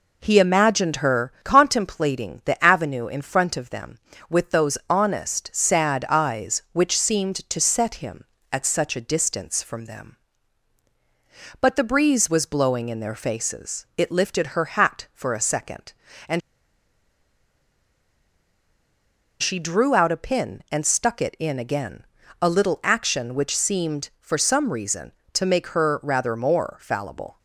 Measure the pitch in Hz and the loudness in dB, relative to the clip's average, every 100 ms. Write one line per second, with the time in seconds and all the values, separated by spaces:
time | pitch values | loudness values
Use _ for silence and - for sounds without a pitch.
0 | _ _ - 208 180 185 220 202 175 151 | _ _ 4 6 6 6 4 4 -2 0
1 | 143 123 120 _ - 269 285 247 190 - | 0 0 -2 _ 6 6 6 0 -4 -2
2 | 151 123 101 65 - - 170 180 160 131 | -2 -2 -6 -6 -4 4 6 6 2 -4
3 | 117 139 - 190 175 - 123 113 - - | -6 -8 0 0 0 -4 -8 -12 -12 -18
4 | _ - - 170 175 165 147 - - 180 | _ -20 0 0 2 2 2 -2 -2 0
5 | 208 135 - - - - - 170 151 135 | 2 -2 -4 -8 -6 -4 2 4 4 0
6 | - 156 151 113 92 - _ 165 180 - | 0 0 0 -4 -4 -6 _ 0 0 2
7 | - 208 190 190 - - - - 233 - | 0 0 0 -6 -6 -2 0 2 0 -2
8 | 120 82 - _ _ 135 - - 147 127 | -12 -14 -20 _ _ -4 -2 -2 -2 -4
9 | 113 156 - 101 90 - - 113 113 107 | -4 -2 -2 -4 -6 -8 -6 -12 -10 -16
10 | 107 _ _ _ _ _ _ _ _ _ | -18 _ _ _ _ _ _ _ _ _
11 | _ _ _ - - - 262 269 226 277 | _ _ _ -20 -20 0 2 2 0 2
12 | 302 262 - 160 151 147 131 123 117 113 | 4 4 2 0 0 0 2 0 -4 -6
13 | 110 110 123 113 - - - - - - | -6 -4 -4 -4 -6 -8 -10 -12 -8 -2
14 | 175 175 196 - 156 - 156 - - - | 0 2 0 0 -2 -2 -2 0 0 0
15 | - _ 131 110 - 135 - - - _ | -20 _ -4 -2 -2 -4 -6 -16 -16 _
16 | _ - - 170 - _ _ _ _ _ | _ -20 -6 -6 -6 _ _ _ _ _
17 | _ _ _ _ _ _ _ _ _ _ | _ _ _ _ _ _ _ _ _ _
18 | _ _ _ _ _ _ _ _ _ _ | _ _ _ _ _ _ _ _ _ _
19 | _ _ _ _ - 185 165 180 269 226 | _ _ _ _ -4 -4 -4 -2 2 2
20 | 170 165 - 262 117 98 - 151 151 - | 2 0 -4 -4 -4 -10 -6 -4 -2 0
21 | 240 233 131 - 156 131 120 143 113 60 | -2 -2 -6 -4 -6 -6 -4 -4 -6 -12
22 | - _ - - 170 175 202 151 175 226 | -20 _ -20 -2 0 2 0 0 0 0
23 | - 139 120 127 143 - - 196 165 147 | 0 -4 -4 -4 -2 -2 -2 -2 -2 -4
24 | - _ - 151 - 277 277 123 101 104 | -8 _ -4 0 2 2 0 -4 -4 -6
25 | 62 _ _ - 185 180 - 170 156 147 | -8 _ _ -2 2 2 2 2 2 0
26 | 143 131 127 113 127 170 98 - - 107 | 0 0 0 0 2 2 0 -8 -4 -4
27 | 101 - 50 _ | -4 -10 -14 _